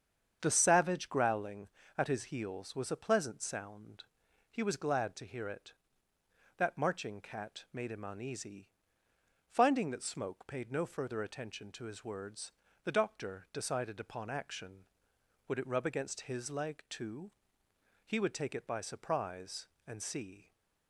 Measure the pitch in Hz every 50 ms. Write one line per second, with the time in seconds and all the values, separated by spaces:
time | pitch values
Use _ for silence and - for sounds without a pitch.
0 | _ _ _ _ _ _ _ _ - 160 - - - 185 170 180 170 180 180 156
1 | - - - 139 123 113 113 107 101 101 101 101 101 - _ - - - _ -
2 | 143 - 139 113 - - 147 123 110 98 95 95 95 - - 135 127 - 160 -
3 | - - 220 214 151 123 104 - - - - 104 101 101 104 104 107 113 104 -
4 | - _ _ _ _ _ _ _ _ _ _ - 226 202 156 - - 147 143 131
5 | 117 104 - - 123 98 - 123 110 101 101 101 _ - - _ _ _ _ _
6 | _ _ _ _ _ _ _ _ _ - _ - 180 170 - - 147 175 180 -
7 | - 120 104 101 - - - 107 104 110 _ - - _ - 123 120 117 113 104
8 | 107 98 101 98 113 135 127 107 - 104 101 98 98 _ _ _ _ _ _ _
9 | _ _ _ _ _ _ _ _ _ _ - - 240 285 277 254 208 147 123 117
10 | - - - 139 110 95 95 _ - - 147 131 120 113 127 151 170 - - -
11 | 135 120 117 110 104 101 - - 120 107 - - 104 101 - - 127 110 104 -
12 | - 117 104 98 98 101 110 - - - _ _ _ _ _ _ _ 180 160 208
13 | 214 214 _ - - 98 95 95 - _ - 139 - - 147 123 123 110 107 101
14 | 113 - - 123 107 107 131 143 - - - - 92 92 95 98 95 _ _ _
15 | _ _ _ _ _ _ _ _ _ - 135 139 123 131 123 127 127 160 - 135
16 | 135 135 - - - - 127 123 120 127 143 143 147 156 147 - _ _ - -
17 | 123 107 107 139 180 208 _ _ _ _ _ _ _ _ _ _ _ _ _ _
18 | _ - 214 226 208 165 - - 151 131 - 117 - - 120 110 104 - - -
19 | - - 160 143 107 90 90 92 92 98 - - - _ _ _ _ - 120 107
20 | - - - 151 110 95 95 101 101 _ _ _ _ _ _ _ _